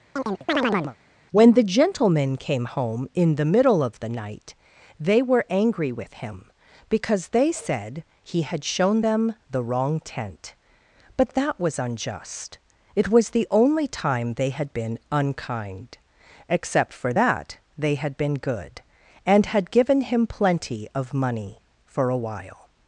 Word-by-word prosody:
When 225 +4 +10
the 250 +2 +6
gentlemen 200 - +3
came 130 -1 -3
home 120 -1 -4
in 170 -4 +3
the 150 - 0
middle 220 - +5
of 120 -3 -6
the 110 - -7
night, 105 -3 -10 0.4
they 205 +10 +4
were 255 -2 +2
angry 185 - 0
with 115 -1 -11
him 95 -3 -12 0.5
because 215 -4 0
they 270 +8 +3
said 130 - -6 0.2
he 170 -2 -2
had 155 -1 -6
shown 195 +7 +2
them 225 0 +1 0.2
the 130 -2 -2
wrong 130 +6 -2
tent. - - -10 0.6
But 260 -3 +1
that 280 0 -1
was 165 -6 -2
unjust. 120 -3 -8 0.4
It 200 -1 +1
was 230 -1 +5
the 230 -4 0
only 275 +8 +4
time 120 - -2
they 130 +2 -1
had 140 +2 -6
been 115 0 -5
unkind. 125 -7 -4 0.5
Except - - 0
for - - -4
that, - - +1 0.2
they 150 0 0
had 145 -1 -5
been 145 -1 -1
good, 140 - -6 0.4
and 200 +2 +6
had 205 -5 -1
given 255 +3 +4
him 240 -2 +1
plenty 165 - -1
of 135 -1 -5
money 115 -5 -4 0.3
for 135 -3 0
a 125 - 0
while. 105 -5 -10
150 Hz, 145 wpm, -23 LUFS, -, 0.6 s, When